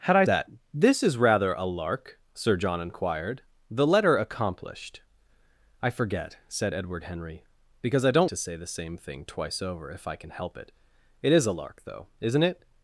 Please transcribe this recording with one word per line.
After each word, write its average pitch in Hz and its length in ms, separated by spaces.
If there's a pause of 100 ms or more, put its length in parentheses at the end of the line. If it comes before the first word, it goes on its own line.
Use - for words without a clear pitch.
"Had 185 100
I 196 100
that - 220 (260)
this 226 300
is 147 160
rather 104 340
a 92 120
lark?" 87 540 (140)
Sir 107 240
John 90 240
inquired, 87 640 (260)
the 131 180
letter 180 300
accomplished. - 840 (800)
"I 123 80
forget," 95 480 (100)
said - 260
Edward 90 300
Henry. 82 400 (380)
"Because 123 240
I 131 80
don't 170 180
to 98 100
say 85 200
the 82 100
same 82 320
thing - 260
twice - 380
over 85 280
if - 160
I 80 80
can 78 140
help - 300
it. - 140 (500)
It 135 100
is 156 140
a 104 60
lark 76 340
though, - 220 (120)
isn't 120 220
it?" 175 240 (180)